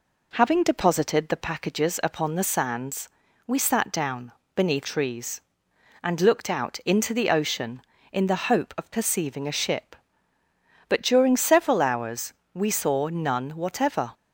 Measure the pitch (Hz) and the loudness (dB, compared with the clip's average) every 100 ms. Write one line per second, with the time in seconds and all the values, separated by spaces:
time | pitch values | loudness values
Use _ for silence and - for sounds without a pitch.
0 | _ _ _ - 233 339 339 277 180 165 | _ _ _ 0 4 4 4 4 2 2
1 | 147 156 156 160 - 165 - - 156 - | 2 0 0 -4 -4 -6 -6 -2 -2 0
2 | 160 - 156 165 190 - 131 120 135 - | -4 -2 -2 0 -2 0 -2 -4 -6 -8
3 | - _ _ _ - 269 - 233 - - | -12 _ _ _ -4 -2 2 0 0 -2
4 | 143 123 120 _ _ - 185 139 - - | -2 -4 -12 _ _ 0 2 0 -2 -2
5 | 135 117 120 - _ _ _ _ _ - | -2 -4 -10 -12 _ _ _ _ _ -8
6 | 175 165 196 226 - 160 123 - - 202 | -4 4 4 4 -2 -2 -4 -4 0 0
7 | - 233 220 160 151 - 117 127 _ _ | 2 0 2 2 2 -4 -6 -10 _ _
8 | _ 196 190 180 - 220 - - - 226 | _ -2 0 0 2 0 0 -10 -6 -4
9 | - - 151 139 143 - - 143 _ - | -2 -2 -4 -6 -6 -4 -2 -4 _ -20
10 | _ _ _ _ _ _ _ _ _ - | _ _ _ _ _ _ _ _ _ -2
11 | - 254 262 254 - 320 320 214 135 120 | 4 4 6 2 4 4 4 2 2 0
12 | 113 120 - _ _ 175 214 - 156 139 | -4 -8 -10 _ _ -4 -2 0 0 0
13 | 151 170 151 123 135 160 175 - 277 170 | 0 -2 0 -2 -4 -6 -6 0 0 0
14 | 117 - _ | -4 -8 _